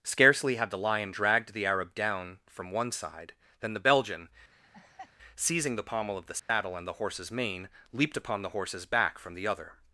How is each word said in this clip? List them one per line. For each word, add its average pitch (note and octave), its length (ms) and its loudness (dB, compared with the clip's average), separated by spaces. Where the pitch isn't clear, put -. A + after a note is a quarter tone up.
Scarcely C#3 520 6
had A2+ 160 -2
the G2 80 -4
lion G#2+ 320 0
dragged G#2 420 2
the G#2 120 -2
Arab F#2+ 280 0
down F#2+ 540 -4
from F2+ 240 -10
one A#2 200 -2
side, E2 420 -10
than A2 160 -6
the G#2+ 40 -6
Belgian, G#2 500 4
seizing D3 400 0
the G#2 60 -4
pommel G#2+ 340 -2
of F2+ 100 -10
the - 80 -14
saddle G2+ 400 -2
and F2 100 -8
the F2+ 140 -8
horse's F#2+ 320 -4
mane, G2+ 380 -6
leaped D3 240 0
upon G#2 260 -2
the F#2 60 -6
horse's F#2 360 -4
back A2+ 320 2
from F2 180 -14
the F#2 120 -6
other. F#2+ 280 -4